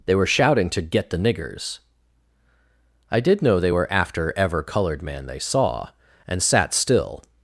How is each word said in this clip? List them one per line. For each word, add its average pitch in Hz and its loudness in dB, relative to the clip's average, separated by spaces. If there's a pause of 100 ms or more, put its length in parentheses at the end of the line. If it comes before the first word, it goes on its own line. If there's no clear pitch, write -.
They 92 2
were 95 2
shouting 123 2
to 98 -4
'Get 92 -2
the 87 -4
Niggers.' 82 -4 (1300)
I 110 2
did 185 2
know 107 4
they 87 2
were 87 0
after 87 -2
ever 87 0
colored 80 -2
man 71 -8
they 65 -10
saw, - -2 (380)
and 90 -2
sat - 2
still. 87 0 (200)